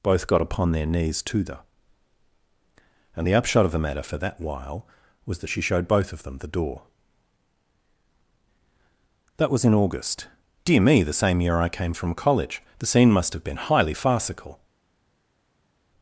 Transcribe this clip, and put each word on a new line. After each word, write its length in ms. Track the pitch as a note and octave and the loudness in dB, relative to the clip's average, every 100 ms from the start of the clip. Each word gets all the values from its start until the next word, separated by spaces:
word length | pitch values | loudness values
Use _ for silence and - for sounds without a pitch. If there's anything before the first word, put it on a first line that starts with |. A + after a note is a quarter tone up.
Both 240 | G2+ F#2+ - | 2 0 2
got 140 | F2+ | 0
upon 300 | D#2+ - F2 | 0 -2 0
their 140 | D#2+ | 0
knees 360 | D#2 E2+ D#2+ D2 | -2 -2 -2 -4
to 200 | - G#2+ | -4 -4
the; 160 | E2 C2+ _ _ _ _ _ _ _ _ _ _ _ _ _ _ _ | -4 -10 _ _ _ _ _ _ _ _ _ _ _ _ _ _ _
and 120 | - E2+ | -6 0
the 80 | |
upshot 320 | G#2+ B2 A#2+ F#2 | 2 2 2 2
of 60 | |
the 60 | D#2+ | 0
matter 240 | D#2 C#2+ | -4 -6
for 160 | - E2 | -8 -6
that 220 | F#2 - | -8 -6
while 460 | D#2+ C#2 C2+ E2+ - _ _ _ - | -10 -8 -10 -12 -14 _ _ _ -10
was 140 | F2+ | -10
that 100 | - | -6
she 120 | - | -6
showed 280 | - F2+ F2 | -2 -2 2
both 240 | G#2 F#2 | 2 2
of 100 | - | -8
them 160 | - C2+ | -12 -12
the 80 | D2+ | -6
door. 360 | F2+ D2+ B1 _ _ _ _ _ _ _ _ _ _ _ _ _ _ _ _ _ _ _ _ _ _ _ _ _ - | -4 -4 -8 _ _ _ _ _ _ _ _ _ _ _ _ _ _ _ _ _ _ _ _ _ _ _ _ _ -2
That 140 | D3+ | 0
was 140 | C3 | 4
in 100 | A#2+ | 4
August; 520 | G#2+ G2 C2+ - - - _ _ _ | 4 2 -2 -8 -10 -14 _ _ _
dear 160 | - C#3 | 2 4
me! 220 | A2 C#3+ | 6 4
the 100 | D2+ | 2
same 280 | D2 G2+ F2+ | 0 0 2
year 180 | F2 E2+ | 2 0
I 100 | E2+ | 0
came 240 | - F2 | -2 -6
from 220 | E2+ F2 | -4 -6
college. 480 | E2+ C#3+ B2+ C#2 - _ _ | -2 0 0 -2 -10 _ _
The 80 | A2 | 0
scene 240 | B2 B2 | 6 6
must 220 | G2 F2 | 6 0
have 100 | E2+ | -8
been 140 | - C#2+ | -10 -10
highly 360 | - D3+ D#2+ | 0 2 2
farcical." 680 | D2 C3 A#2+ - - D2 D2 _ _ _ _ _ _ _ _ _ _ _ _ _ _ | 0 -2 -2 -4 -10 -14 -20 _ _ _ _ _ _ _ _ _ _ _ _ _ _